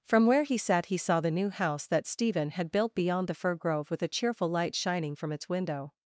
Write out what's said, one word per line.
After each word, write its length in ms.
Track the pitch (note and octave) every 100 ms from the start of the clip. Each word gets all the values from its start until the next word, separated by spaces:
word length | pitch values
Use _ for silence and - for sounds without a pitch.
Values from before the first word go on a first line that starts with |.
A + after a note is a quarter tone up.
From 220 | - A3+
where 180 | A3+ C4+
he 140 | C#4+ A#3+
sat 300 | - F3 -
he 100 | F#3
saw 240 | - E3
the 100 | E3
new 180 | E3 G3+
house 380 | F#3 F3 D3 -
that 180 | D#3+ -
Stephen 440 | - A#3 F3 D3+
had 200 | F3+ E3
built 220 | G3+ A3+
beyond 320 | - F3 F3+ F#3
the 60 |
fir 240 | E3 F#3
grove, 360 | E3+ E3+ D3+ D3
with 100 | E3
a 60 | E3
cheerful 420 | - A#3+ A#3 E3+
light 240 | E3+ E3+
shining 420 | - F#3+ F3+ D3+
from 160 | D3 D#3
its 160 | D3+ -
window. 460 | F3+ F3 C#3+ C#3 _